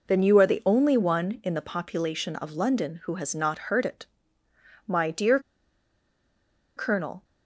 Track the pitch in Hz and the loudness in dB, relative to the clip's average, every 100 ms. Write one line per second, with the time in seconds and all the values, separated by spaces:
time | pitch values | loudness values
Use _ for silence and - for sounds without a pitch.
0 | - 190 190 208 190 - - 226 294 262 | 0 2 6 6 6 2 2 2 4 4
1 | 175 165 180 247 185 160 - 175 170 170 | 2 0 -2 -6 -4 -4 -4 -8 -6 -4
2 | 165 160 - 156 151 156 226 254 151 165 | -4 -4 -8 -8 -8 -4 -2 0 -2 -6
3 | - 165 139 156 156 156 - 220 - - | -8 -8 -6 -4 -4 -4 -4 -2 -2 -8
4 | - _ _ _ _ _ - - - 175 | -20 _ _ _ _ _ -20 -20 -4 -2
5 | 160 160 208 269 - _ _ _ _ _ | -2 -2 2 2 0 _ _ _ _ _
6 | _ _ _ _ _ _ _ - - 202 | _ _ _ _ _ _ _ -10 -2 -2
7 | 151 185 _ _ | -4 -12 _ _